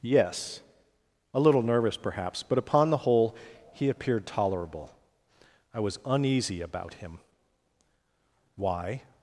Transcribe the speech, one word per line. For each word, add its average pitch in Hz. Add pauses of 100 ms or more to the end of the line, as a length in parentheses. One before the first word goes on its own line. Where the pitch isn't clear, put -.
"Yes; 117 (720)
a 131
little 143
nervous, 117
perhaps, 90
but, -
upon 147
the 156
whole, 113 (380)
he 139
appeared 120
tolerable. 87 (800)
I 113
was 101
uneasy 131
about 87
him." 82 (1400)
"Why?" 95 (200)